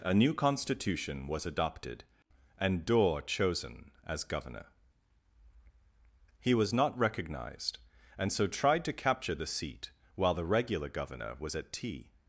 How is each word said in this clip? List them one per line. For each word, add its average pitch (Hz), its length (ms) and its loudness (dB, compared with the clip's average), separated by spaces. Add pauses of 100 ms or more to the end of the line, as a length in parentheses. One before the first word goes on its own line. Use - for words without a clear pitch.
A 92 120 2
new 123 180 6
Constitution 92 920 -2
was 78 180 -4
adopted, 78 600 -4 (520)
and 92 280 0
Dorr 95 360 6
chosen 85 720 -2 (140)
as 78 180 -4
Governor. 65 420 -6 (1700)
He 123 160 4
was 107 180 4
not 135 240 2
recognized, 80 800 -2 (400)
and 98 160 0
so 104 140 2
tried 151 380 2
to 151 80 -2
capture - 420 0
the 78 100 -4
seat - 460 -8 (240)
while 92 180 4
the 85 100 -2
regular 95 460 0
governor 64 480 -6
was 76 160 -6
at 78 180 -6
tea. 78 400 -8 (160)